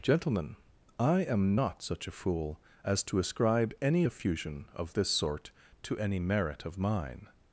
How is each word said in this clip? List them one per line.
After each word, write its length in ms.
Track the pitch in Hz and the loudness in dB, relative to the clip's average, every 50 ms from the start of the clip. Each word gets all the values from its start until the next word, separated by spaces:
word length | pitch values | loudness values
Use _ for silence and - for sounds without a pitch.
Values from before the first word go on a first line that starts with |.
"Gentlemen, 540 | - - 139 170 - 160 117 90 76 - - - - - - - _ - _ | 4 4 2 4 4 2 0 0 0 -4 -10 -16 -20 -20 -20 -20 _ -18 _
I 260 | - 117 143 175 190 185 | 0 2 4 4 2 2
am 300 | - 123 101 98 98 98 | 2 2 2 4 4 4
not 300 | 113 135 101 - - - | 4 2 0 -4 -6 -6
such 240 | - 87 - - | -6 -6 -6 -6
a 60 | 92 - | -12 -12
fool 480 | - - 95 87 82 78 76 78 - _ - - - - | -4 -2 -2 0 0 -2 -4 -6 -10 _ -20 -20 -8 -2
as 180 | 101 101 - - | 0 0 0 0
to 140 | - - 95 | 0 0 0
ascribe 560 | 90 - - - 120 110 113 117 117 110 - - | 0 0 -2 0 2 4 4 4 2 0 -2 -2
any 240 | 139 139 160 175 | 0 2 2 4
effusion 680 | 175 123 - - - 98 82 - - 80 73 71 - - - | 2 0 -2 0 0 0 0 0 -4 -8 -8 -8 -12 -12 -8
of 200 | - 87 82 - | -8 -8 -2 0
this 160 | 104 95 - | 0 0 2
sort 420 | - - 98 76 76 76 _ - _ - - - - _ - | 0 0 0 -2 -2 -4 _ -16 _ -20 -20 -20 -20 _ -6
to 140 | - - - | -6 -4 -2
any 180 | 107 101 98 | 0 -2 0
merit 480 | 92 87 90 101 107 92 76 73 - - | 0 0 2 2 2 2 0 -4 -6 -10
of 140 | 82 80 95 | -10 -4 -2
mine. 500 | 95 101 110 95 76 65 62 65 - - - _ _ _ | 0 0 0 -2 -4 -6 -10 -12 -16 -20 -20 _ _ _